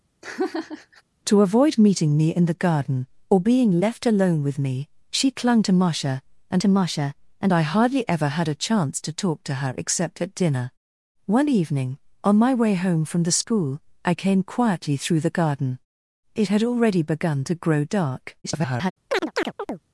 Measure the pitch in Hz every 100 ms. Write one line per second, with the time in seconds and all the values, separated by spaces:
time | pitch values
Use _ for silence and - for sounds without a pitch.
0 | _ _ - - 370 320 - 302 - _
1 | _ _ - 202 202 220 302 254 208 185
2 | 156 147 156 180 170 165 185 156 135 131
3 | 127 - - 190 202 254 240 170 202 233
4 | 247 208 185 160 143 139 139 131 143 -
5 | _ - 269 - 247 233 202 180 180 156
6 | 143 135 _ - _ 185 196 196 175 -
7 | 143 - - - 196 170 156 202 240 269
8 | - 165 147 151 156 147 - 226 139 -
9 | - 151 185 151 - 135 139 - - -
10 | 170 - 180 - 175 131 123 _ _ _
11 | _ _ - 226 294 233 156 139 127 139
12 | - - 196 208 240 247 226 185 190 165
13 | 156 175 170 - - 220 147 139 - -
14 | - 175 196 190 185 - 240 170 - 143
15 | - 165 160 180 160 143 131 127 _ _
16 | _ _ _ - 190 208 233 240 233 190
17 | 156 156 170 143 135 165 170 151 151 208
18 | 147 127 - _ - 147 139 123 185 _
19 | _ 440 285 - - - 403 190 _